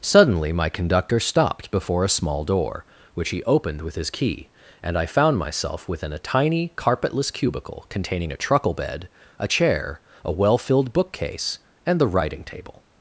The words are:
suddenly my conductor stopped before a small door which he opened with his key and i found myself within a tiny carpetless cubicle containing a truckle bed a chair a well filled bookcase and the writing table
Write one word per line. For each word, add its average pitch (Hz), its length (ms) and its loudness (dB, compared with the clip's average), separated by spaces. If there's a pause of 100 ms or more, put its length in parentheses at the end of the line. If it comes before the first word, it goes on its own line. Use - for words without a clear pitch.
suddenly 92 500 6
my 82 160 0
conductor 90 520 0
stopped - 500 0
before 90 340 0
a 101 60 2
small 76 340 -2
door 80 420 -2 (280)
which 87 160 -4
he 87 140 -6
opened 82 400 0
with 80 120 -8
his 80 140 -4
key - 400 -4 (320)
and 85 160 -2
i 82 80 0
found 143 320 2
myself 73 500 -6
within 80 240 -6
a 76 80 -8
tiny 165 560 0
carpetless - 560 0
cubicle - 580 -4
containing 87 420 -4
a - 60 -8
truckle 120 360 0
bed 82 360 -8 (280)
a 107 100 -4
chair 80 560 0 (220)
a - 80 -4
well 101 280 4
filled 131 340 2
bookcase - 680 -4 (280)
and 175 120 2
the 143 80 4
writing 78 360 0
table - 400 -16 (180)